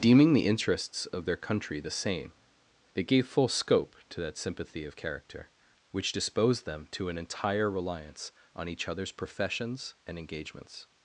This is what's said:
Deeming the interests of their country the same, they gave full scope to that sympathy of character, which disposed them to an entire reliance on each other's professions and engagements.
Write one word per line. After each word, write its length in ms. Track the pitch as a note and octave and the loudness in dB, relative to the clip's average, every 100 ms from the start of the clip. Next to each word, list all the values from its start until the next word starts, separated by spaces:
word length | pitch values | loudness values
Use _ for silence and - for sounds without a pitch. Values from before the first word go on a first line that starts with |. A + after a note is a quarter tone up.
Deeming 320 | A2+ B2+ D#3 | 10 10 10
the 140 | C3+ - | 6 4
interests 580 | A2 - F2 - - | 2 0 0 -2 -8
of 200 | - F#2 | -6 -4
their 120 | E2+ E2+ | -2 -4
country 420 | - G#2 - D2+ | -2 -4 -2 -8
the 120 | D#2 | -6
same, 420 | - G#2+ F2 - _ _ _ _ _ _ | -6 -4 -4 -6 _ _ _ _ _ _
they 80 | - | -6
gave 240 | F2+ C3 B2 | 4 2 4
full 200 | - C3 | 2 2
scope 480 | - - G#2+ D2 - _ | 0 4 4 4 -14 _
to 100 | - | -8
that 160 | D#2+ | -6
sympathy 480 | - - F2 E2 D#2+ | -6 -8 -6 -8 -8
of 140 | D2+ | -10
character, 540 | - E2 C#2 _ - - _ _ _ _ | -8 -8 -8 _ -16 -16 _ _ _ _
which 240 | F#2+ - | -4 -4
disposed 540 | G2 - - A#2 B2 - | -4 -2 2 2 2 -4
them 200 | D2+ D2+ | -10 -10
to 180 | - F#2 | -6 -4
an 80 | E2+ | -4
entire 540 | E2 - G#2 G#2 G#2+ | -8 -4 -2 0 0
reliance 600 | F#2+ F2+ E2+ D2+ - - _ _ | -2 -4 -6 -10 -14 -16 _ _
on 140 | - E2+ | -10 -8
each 220 | E2+ - | -6 -6
other's 220 | E2+ F#2+ | -6 -8
professions 840 | - F#2 - G2 - A#2 C3 - - - | -8 -10 -4 -4 -2 -6 -8 -12 -14 -12
and 120 | E2+ | -12
engagements. 680 | D#2 D#2 D#2 - - - - _ | -10 -10 -10 -14 -18 -20 -20 _